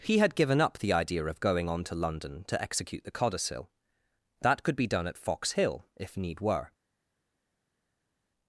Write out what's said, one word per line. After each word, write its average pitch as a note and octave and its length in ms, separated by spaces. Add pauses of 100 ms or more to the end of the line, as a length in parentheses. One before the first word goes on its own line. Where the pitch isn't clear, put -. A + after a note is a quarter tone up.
He A3 140
had G#3 160
given C#3 260
up - 200
the G2+ 120
idea E2+ 340
of D#2 140
going F2 300
on E2+ 140
to F2 120
London D#2+ 520
to - 120
execute - 440
the - 80
codicil. F#2 580 (720)
That C3+ 220
could D3+ 120
be B2+ 120
done F#2 180
at F2 120
Fox - 360
Hill, A2 340 (120)
if - 200
need F2 220
were. F#2 300 (1800)